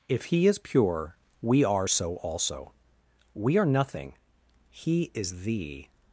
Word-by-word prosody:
If 130 -3 -2
He 170 +3 +3
is 205 0 +4
pure, 85 - 0 0.2
we 125 +5 +4
are 100 -6 +1
so 85 -2 +1
also. - - -4 0.6
We 125 - +1
are 215 - +4
nothing, 135 - -1 0.6
He 165 - -2
is 90 -4 -6
the 85 -11 -6
115 Hz, 135 wpm, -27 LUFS, 90-140 Hz, 0.6 s, is